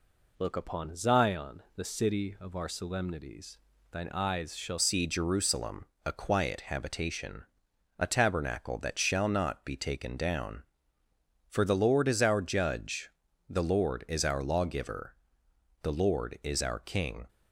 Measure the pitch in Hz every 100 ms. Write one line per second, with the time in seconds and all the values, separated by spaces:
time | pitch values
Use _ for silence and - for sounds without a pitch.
0 | _ _ _ _ 92 90 - 85 82 85
1 | 110 123 113 87 69 62 - - 92 -
2 | 110 104 98 95 95 90 82 - 87 92
3 | 92 82 69 52 - - _ _ _ 85
4 | 87 - 98 92 80 - - 87 - 95
5 | 85 87 85 98 - - 57 95 - _
6 | - - - 101 71 50 - 69 - -
7 | 82 - 50 50 - _ _ _ _ -
8 | 90 - 113 87 69 60 - 60 64 -
9 | - 92 104 101 82 - - 67 - 69
10 | 62 65 82 80 53 53 - _ _ _
11 | _ _ _ _ _ - 101 95 110 139
12 | 139 113 117 104 90 98 85 58 52 -
13 | - _ _ _ _ 90 85 98 85 62
14 | - 80 78 69 69 85 87 71 65 50
15 | - _ _ _ _ _ _ _ 78 76
16 | 98 73 60 - 73 71 65 58 - 101
17 | 76 55 - _ _